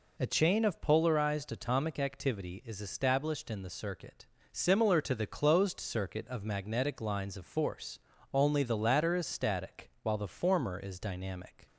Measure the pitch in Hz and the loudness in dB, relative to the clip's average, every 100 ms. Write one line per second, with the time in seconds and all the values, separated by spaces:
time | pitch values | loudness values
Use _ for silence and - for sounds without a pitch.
0 | _ - 135 - 160 208 226 - - 156 | _ -6 -2 2 4 4 2 0 4 4
1 | 165 156 147 151 - 107 - 127 156 - | 6 4 2 -2 -4 -8 0 0 0 -2
2 | 139 - 139 104 90 92 123 98 104 - | -4 0 -2 -2 -6 -8 -8 -8 -8 0
3 | 131 135 151 151 - 104 95 - 104 95 | 2 2 0 -6 -4 -6 -6 -6 -6 -6
4 | - _ - _ _ - - 202 220 170 | -12 _ -20 _ _ -4 2 4 4 2
5 | - 117 110 - 147 170 196 - - 117 | 2 -2 -2 2 4 4 2 -2 -4 -2
6 | 95 110 - 123 104 101 95 113 139 139 | -2 -4 -6 -6 -4 -4 -2 -2 -2 -2
7 | 110 101 98 95 90 - 143 - - - | -2 -2 -2 -8 -6 -2 -2 -2 -12 -14
8 | _ _ - 139 143 147 120 110 110 139 | _ _ -4 2 4 2 2 2 4 2
9 | 165 180 165 - 117 92 - - - _ | 2 -2 -4 -2 0 0 -4 -14 -20 _
10 | 113 107 101 - 175 185 110 90 98 90 | -2 -2 -4 -2 2 2 0 -4 -6 -6
11 | 101 90 95 92 - - - | -4 -4 -4 -6 -10 -18 -20